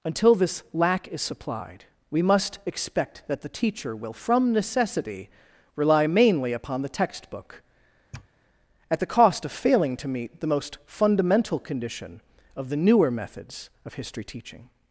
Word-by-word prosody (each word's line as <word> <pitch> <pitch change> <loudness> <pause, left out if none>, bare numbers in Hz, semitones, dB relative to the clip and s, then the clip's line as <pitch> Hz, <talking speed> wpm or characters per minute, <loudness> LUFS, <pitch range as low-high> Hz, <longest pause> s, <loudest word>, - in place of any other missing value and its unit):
Until 210 +8 +5
this 185 -6 -1
lack 175 +3 +1
is - - -8
supplied, - - -7 0.2
we 160 +3 0
must 200 +1 +2
expect - - -4
that - - -4
the - - -10
teacher 220 - -4
will 110 0 -10
from 240 - +2
necessity 190 - -2 0.5
rely 150 +1 +4
mainly 165 - +4
upon 130 +2 -5
the 140 - -5
textbook, - - -6 1.3
at 160 +1 -1
the 185 - -2
cost 225 -9 +5
of 150 - -7
failing 210 - +2
to 140 - -10
meet 130 +5 -7
the 160 - -4
most 145 -1 -2
fundamental 210 +4 +2
condition 120 -7 -8 0.3
of 135 -1 -8
the 145 - -3
newer 200 - +5
methods 115 -5 -10
of - - -14
history - - -9
teaching. - - -15
165 Hz, 150 wpm, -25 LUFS, 135-210 Hz, 1.3 s, Until